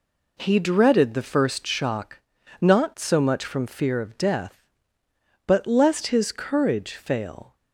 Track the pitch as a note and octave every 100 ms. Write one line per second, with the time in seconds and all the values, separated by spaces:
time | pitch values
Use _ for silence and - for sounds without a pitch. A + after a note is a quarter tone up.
0 | _ _ _ - - G3+ F3 F3+ A#3+ A#3
1 | B2+ B2 - D3 C3+ - - - C3 G#2+
2 | - - _ _ _ - F3+ G3 D#4 -
3 | - D#3+ C3+ C3 - C#3 B2 - C#3 B2
4 | A2 - G3 C#3+ F#2+ _ _ _ _ _
5 | _ _ _ _ - F#3+ A3 A#3+ D4 D#4
6 | - A#3+ G#3 - - D4 C4 A2+ F2+ -
7 | - B2 G2 - - _ _